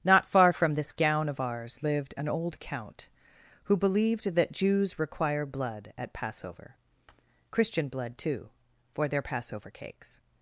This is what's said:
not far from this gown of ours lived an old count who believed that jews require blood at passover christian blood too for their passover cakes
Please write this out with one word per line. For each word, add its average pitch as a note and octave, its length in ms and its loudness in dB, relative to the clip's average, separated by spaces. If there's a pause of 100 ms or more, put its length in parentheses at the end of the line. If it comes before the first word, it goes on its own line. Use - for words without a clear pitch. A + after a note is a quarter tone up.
not F#3+ 220 6
far F#3 260 8
from D#3+ 240 2
this D3 160 -2
gown D3+ 380 0
of C3+ 100 -6
ours A#2+ 440 -4
lived D3 340 0
an D3 100 -4
old D#3+ 320 -2
count - 500 -10 (560)
who G3+ 120 4
believed G3+ 580 2
that E3+ 160 4
jews G3 460 2
require D3 480 -2
blood A#2+ 520 -6
at B2 160 -8
passover - 600 -8 (760)
christian E3+ 360 0
blood B2 300 -6
too C#3 320 -4 (440)
for D3+ 140 0
their C#3+ 140 0
passover A#2+ 480 -8
cakes - 500 -16 (220)